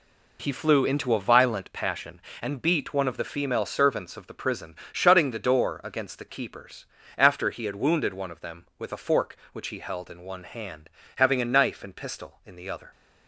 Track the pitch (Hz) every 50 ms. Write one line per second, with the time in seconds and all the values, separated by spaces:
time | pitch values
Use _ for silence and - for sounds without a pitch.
0 | _ _ _ _ _ _ _ - - 143 131 - - 156 151 139 131 131 135 143
1 | - 127 117 104 98 120 120 123 131 123 113 98 92 - - - 107 98 87 -
2 | - 82 80 82 _ - - - - 127 143 123 - 165 180 151 127 - - 139
3 | 139 135 113 120 117 - - 143 143 135 127 113 104 - - - 139 139 117 107
4 | 92 - - - 90 - - - - 131 123 92 87 82 80 - - - - -
5 | - 175 185 180 151 135 113 107 - 127 131 127 113 92 78 - - 107 - 113
6 | 104 98 - - 104 _ - - 127 104 - - - - - - - _ _ _
7 | - - - - 135 143 143 - 123 104 - - 113 101 98 101 117 151 170 156
8 | 120 104 95 95 95 90 82 - - 85 82 85 - _ _ _ 117 104 104 -
9 | - - 160 135 - - - _ - - _ 113 - - 107 95 - - 95 90
10 | 90 - 87 87 90 95 95 92 90 - - 120 107 95 80 78 78 - _ _
11 | - - _ - 135 131 135 127 120 120 127 139 135 110 92 - - 98 92 -
12 | - 139 - - 87 73 _ _ _ 107 92 90 90 95 90 82 - - _ _
13 | _ _ _ _ _